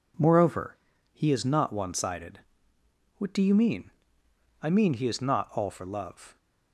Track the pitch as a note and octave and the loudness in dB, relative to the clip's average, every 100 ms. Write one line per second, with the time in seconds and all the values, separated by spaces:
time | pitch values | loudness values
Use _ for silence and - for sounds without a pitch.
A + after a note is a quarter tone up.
0 | _ - D#3 E3+ E3+ - - _ _ _ | _ 0 4 6 4 0 -10 _ _ _
1 | _ _ D3+ B2+ B2 D3+ C3+ G#2 F#2 F2+ | _ _ 0 0 0 0 -2 -4 -6 -6
2 | G2 F2 E2+ G2 _ _ _ _ _ _ | -6 -8 -12 -18 _ _ _ _ _ _
3 | _ _ G3 G3+ G3 G3+ A#3 G2+ - _ | _ _ -6 0 4 4 2 -2 -10 _
4 | _ _ _ _ _ _ D3+ G3 G#3 A#2 | _ _ _ _ _ _ 0 2 2 0
5 | B2+ - B2+ A#2+ - - G2 - F#2 G2+ | -4 -4 -2 -2 -2 -6 -6 -8 -10 -8
6 | F2+ - - _ _ _ _ | -10 -14 -20 _ _ _ _